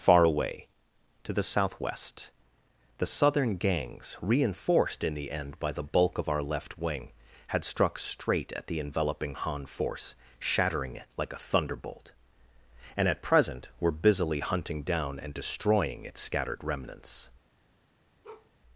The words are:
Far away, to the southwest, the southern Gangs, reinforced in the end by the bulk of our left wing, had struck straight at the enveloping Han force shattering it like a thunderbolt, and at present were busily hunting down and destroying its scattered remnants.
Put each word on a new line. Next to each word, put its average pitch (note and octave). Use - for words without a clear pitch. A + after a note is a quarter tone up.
Far F2
away, C#2
to G#2
the G2
southwest, -
the -
southern C#3
Gangs, D#2
reinforced A#2
in D#2
the D2
end D2
by D2+
the D2
bulk F2+
of E2
our D2+
left C#2+
wing, D2
had -
struck -
straight -
at -
the E2
enveloping D2
Han C#2+
force -
shattering D2
it -
like D#2
a -
thunderbolt, C2+
and G2
at E2
present G2+
were D#2+
busily F2+
hunting D#2+
down D2
and D2
destroying D2
its -
scattered A#1+
remnants. C#2